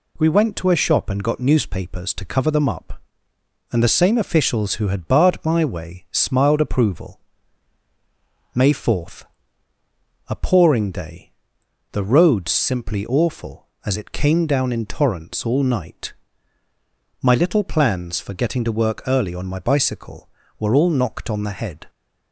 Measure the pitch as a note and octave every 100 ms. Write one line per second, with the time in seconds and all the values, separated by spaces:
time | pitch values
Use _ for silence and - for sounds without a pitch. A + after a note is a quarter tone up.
0 | _ - D#3+ E3+ A3 - F#3 F3 - C3+
1 | - G2+ G#2+ - B2 D3+ - G2 F2+ F2+
2 | F2 - - - C#3 D3+ C#3 F2+ - -
3 | - _ _ _ _ _ _ A#2 A#2 -
4 | F#3 A#3 - D#3+ - A2+ G#2 - G#2 F#2+
5 | E2 C3+ F#3 - D#3 E3 D3+ F2 E2 F2+
6 | _ - - B2+ C#3+ D3+ D3+ - A2 F2+
7 | D#2+ - _ _ _ _ _ _ _ _
8 | _ _ _ _ _ A#2+ C3+ D3 - F#2+
9 | E2+ - - _ _ _ _ _ _ _
10 | _ _ - - - F#3 F3 B2 G2+ F2+
11 | D#2+ E2+ - _ _ _ _ _ _ G#2
12 | G2 C3+ F3 G#2+ E2+ - - B2+ - G#2
13 | G2+ C3+ E3+ - D2+ C#2 _ _ - G2
14 | - - D3 E3 D#3+ C3+ B2+ A#2 A2 -
15 | C#3 F2 D#2+ - A2+ C3 C3 A2+ D#2+ _
16 | - - _ _ _ _ _ _ _ _
17 | _ _ C3 B2 - G#3 G3+ - C3+ F#2
18 | F2 - - E2+ A#2+ B2+ A#2 G#2+ A2 G#2+
19 | - C3 F#2+ F2 F#2 F#2 B2 C#3+ - B2
20 | - - _ _ _ _ G#2+ B2+ F3 D3
21 | B2+ - - G#2+ G#2 G2+ G#2+ D#2+ - _
22 | _ _ _